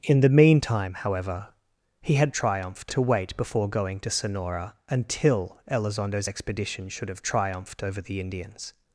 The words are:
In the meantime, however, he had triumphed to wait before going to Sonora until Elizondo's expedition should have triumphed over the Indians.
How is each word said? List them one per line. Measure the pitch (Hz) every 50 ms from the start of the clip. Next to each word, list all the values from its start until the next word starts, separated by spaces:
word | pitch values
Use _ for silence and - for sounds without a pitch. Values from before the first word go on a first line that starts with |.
| -
In | - 143 135
the | 131 139
meantime, | 135 147 156 160 160 147 - - 127 104 98 92 90
however, | - - 104 98 92 92 98 87 90 101 - _ _ _ _ _ _ _ _ _ _
he | - - 151
had | 139 151 143
triumphed | - - - 110 98 98 92 92 92 - - -
to | - 135
wait | 127 120 120 101 92 - - -
before | 120 - - 113 104
going | 101 101 113 98 95 95 98
to | - 110
Sonora | - - - 107 101 98 90 90 90 87 87 95 - _ _
until | - 139 127 120 - - - - 151 127 101 90 - - _ _ -
Elizondo's | 143 117 107 104 101 - 101 101 101 101 98
expedition | 98 98 - - - 104 107 101 - - - 95
should | 95 - - 123 95
have | 92 -
triumphed | - - - 117 98 98 92 92 95 - - - 101
over | 98 95 101
the | 92 - 98 95
Indians. | 92 92 95 90 85 - - - - - _ _ _ _